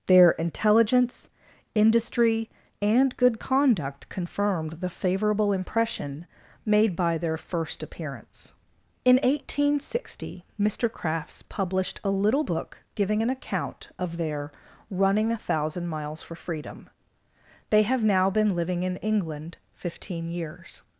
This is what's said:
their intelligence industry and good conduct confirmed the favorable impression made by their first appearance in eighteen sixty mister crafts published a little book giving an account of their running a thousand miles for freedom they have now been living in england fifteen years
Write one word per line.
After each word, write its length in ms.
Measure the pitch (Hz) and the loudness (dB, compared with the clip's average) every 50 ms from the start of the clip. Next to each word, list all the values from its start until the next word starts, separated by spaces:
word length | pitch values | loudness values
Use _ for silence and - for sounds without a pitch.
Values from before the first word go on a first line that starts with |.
| _ | _
their 240 | - 185 185 180 170 | 6 8 8 8 8
intelligence 960 | - - 170 170 - - - 214 214 226 226 214 254 247 254 247 - - - - _ _ _ _ - _ _ _ _ | 6 2 -4 -4 -4 0 2 4 6 6 4 4 4 2 2 2 -2 -14 -18 -20 _ _ _ _ -20 _ _ _ _
industry 760 | 214 214 226 220 233 233 - - 247 233 226 226 220 226 _ _ _ _ _ _ _ | 4 4 6 4 4 0 0 0 2 2 2 2 0 -4 _ _ _ _ _ _ _
and 340 | 202 208 220 247 269 262 - | 0 2 4 4 2 2 2
good 220 | - 254 247 226 208 | 2 2 2 2 0
conduct 680 | - - 262 269 294 277 220 175 143 139 - - - _ | -4 0 0 2 4 4 2 2 0 -6 -6 -8 -16 _
confirmed 680 | - 185 175 - - - 202 208 190 165 160 156 160 165 | -6 -6 -6 -4 -2 -2 0 0 0 -2 -4 -6 -6 -6
the 100 | 180 180 | -6 -6
favorable 640 | - - - 180 185 190 214 208 214 202 208 202 202 | -6 -2 -2 0 0 2 0 0 0 2 0 0 0
impression 720 | 190 190 - - 226 226 220 - - 147 143 139 151 170 _ _ _ - - - _ _ | -2 -4 -2 0 0 0 0 -4 -6 -6 -8 -8 -10 -12 _ _ _ -20 -20 -20 _ _
made 300 | 208 208 208 220 214 175 | 2 2 4 4 2 0
by 220 | 160 180 170 165 | 0 0 0 0
their 200 | 160 170 160 160 | 0 -2 -2 -4
first 460 | 156 - - - 170 165 - - - 156 | -4 -6 -4 -4 -4 -2 -4 -6 -10 -10
appearance 680 | - - - 160 143 135 110 - _ - - - - _ _ _ _ _ _ _ _ _ _ _ | -10 -8 -8 -8 -8 -8 -10 -14 _ -20 -20 -20 -20 _ _ _ _ _ _ _ _ _ _ _
in 140 | 254 254 247 - | 4 4 6 4
eighteen 560 | 247 285 285 _ - - - 285 285 294 285 | 2 0 0 _ -6 -2 0 2 2 2 0
sixty 640 | - - - - - - - - 165 160 175 175 - _ _ | -2 -2 -4 -4 -4 -6 -10 -8 -8 -8 -8 -12 -16 _ _
mister 320 | - 202 214 - - - 220 | -2 0 0 0 0 -2 -4
crafts 540 | - - - 160 160 160 160 - - - - | -2 -4 -4 -2 -2 -4 -6 -8 -14 -14 -14
published 560 | _ - - 190 175 185 185 190 - - - - | _ -4 -4 -4 -2 0 -2 -2 -2 -6 -4 -4
a 80 | 196 | -2
little 320 | 196 190 196 214 233 294 | -2 2 2 2 2 0
book 420 | 302 254 165 160 - _ - - _ _ _ | 0 0 -2 -4 -4 _ -16 -20 _ _ _
giving 280 | - 202 185 214 214 | -2 -2 0 0 -2
an 100 | 226 233 | 0 -2
account 580 | 262 262 - - 208 170 143 127 - _ - - - - | -4 -4 -6 -4 -4 -4 -4 -6 -8 _ -18 -18 -6 -6
of 180 | 180 170 165 | -6 -4 -2
their 360 | 165 170 156 151 147 147 147 - - - - - - _ _ | -4 -2 -2 -2 -4 -6 -8 -10 -18 -20 -20 -20 -20 _ _
running 420 | 196 180 196 190 196 214 220 226 | -2 0 2 2 2 2 0 0
a 60 | 240 - | -2 -4
thousand 500 | - - 165 156 147 156 - 180 170 170 | -2 -2 -2 0 0 -2 -4 -4 -4 -4
miles 340 | 165 156 147 147 156 - | -4 -4 -6 -6 -8 -10
for 120 | - - 170 | -10 -12 -12
freedom 540 | - - - 165 156 147 107 - - 175 156 _ _ _ _ _ _ _ _ _ _ _ _ - _ _ _ | -10 -6 -6 -6 -6 -6 -10 -12 -12 -16 -20 _ _ _ _ _ _ _ _ _ _ _ _ -20 _ _ _
they 120 | 220 214 | 2 2
have 220 | 214 202 262 247 220 | 4 2 0 2 2
now 260 | 214 196 185 185 196 | 2 4 4 2 2
been 240 | 185 214 214 214 180 | 2 2 2 2 2
living 300 | 170 170 170 180 175 180 | 0 0 -2 -2 -2 -2
in 120 | 185 180 - | -2 -4 -2
england 580 | - 214 214 208 180 160 151 147 151 165 - _ _ _ _ | -2 0 0 0 0 -2 -6 -8 -8 -10 -12 _ _ _ _
fifteen 520 | _ - 170 - - - - 170 165 165 165 | _ -6 -6 -6 -6 -10 -8 -6 -6 -4 -4
years 540 | 170 175 165 156 160 165 175 - - - _ _ _ | -4 -4 -6 -6 -8 -14 -16 -16 -16 -16 _ _ _